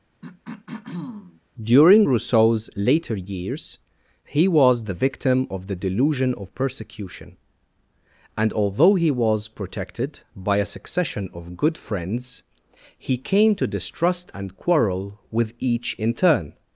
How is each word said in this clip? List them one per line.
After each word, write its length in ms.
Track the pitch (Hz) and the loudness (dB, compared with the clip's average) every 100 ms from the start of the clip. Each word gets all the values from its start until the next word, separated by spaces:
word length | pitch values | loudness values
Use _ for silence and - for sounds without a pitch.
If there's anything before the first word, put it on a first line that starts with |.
| _ _ - - - - - - - 170 139 104 127 82 _ - | _ _ -20 -18 -16 -16 -12 -14 -10 -10 -8 -12 -18 _ _ -10
During 440 | 107 127 160 214 | 2 6 8 6
Rousseau's 680 | 190 120 - 113 113 113 - | 6 0 2 4 4 2 -4
later 420 | - 104 156 - 104 | -2 0 0 -2 -6
years 600 | 92 95 92 147 - - _ _ _ _ _ | -4 -6 -4 -6 -8 -10 _ _ _ _ _
he 220 | 143 190 | 0 4
was 380 | 160 127 120 107 | 6 4 4 -2
the 80 | |
victim 520 | 90 131 - 135 127 - | -2 -2 0 0 2 0
of 160 | 95 95 | -6 -6
the 80 | 92 | -4
delusion 580 | 98 95 143 131 131 | -2 0 0 0 -2
of 180 | 120 95 - | -2 -8 -4
persecution; 800 | 135 - 107 - 95 - 87 92 _ _ _ _ _ _ _ _ _ - | -4 -4 -12 -10 -10 -10 -16 -20 _ _ _ _ _ _ _ _ _ -2
and 160 | 107 | 0
although 440 | 110 101 98 175 196 | 2 0 4 4 4
he 160 | 165 | 0
was 360 | 123 113 107 - | 2 2 0 -2
protected 720 | - 95 - 87 - 139 - _ | -8 -8 -6 -8 -6 -6 -6 _
by 240 | 98 95 101 | -8 0 0
a 80 | 98 | 0
succession 640 | - - - 170 - 98 | -6 -6 -4 -2 -4 -6
of 240 | 87 85 87 | -8 -12 -2
good 200 | 160 160 | -2 -2
friends, 640 | - 95 87 120 127 - _ _ _ _ - _ | -6 -4 -2 -4 -6 -12 _ _ _ _ -20 _
he 200 | - 127 | -4 -4
came 380 | - 196 220 208 | 0 2 4 2
to 120 | 120 | -2
distrust 640 | 98 - - 170 180 - | -2 -6 -2 0 0 -8
and 220 | 98 98 - | -8 -10 -6
quarrel 640 | - 165 107 92 101 104 _ | 0 2 2 0 -4 -12 _
with 220 | 113 110 - | -2 -2 -2
each 340 | 127 120 - - | -2 -2 -4 -2
in 180 | 110 | -2
turn. 400 | 117 180 123 80 - _ | 2 2 2 -2 -16 _